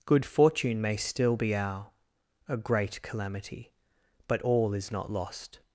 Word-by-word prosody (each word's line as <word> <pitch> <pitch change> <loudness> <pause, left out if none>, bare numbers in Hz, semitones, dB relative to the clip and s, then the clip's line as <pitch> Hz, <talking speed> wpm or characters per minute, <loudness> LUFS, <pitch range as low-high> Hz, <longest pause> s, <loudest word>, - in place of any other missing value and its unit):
Good 145 -3 +5
fortune 135 -7 +4
may 105 -1 0
still 120 +2 +1
be 110 -2 0
our. 100 0 -4 0.6
A 125 - -2
great 105 -3 -1
calamity, 100 -2 -8 0.6
but - - 0
all 115 -4 +2
is 100 -1 -5
not - - -5
lost." - - -7
110 Hz, 145 wpm, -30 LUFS, 100-120 Hz, 0.6 s, Good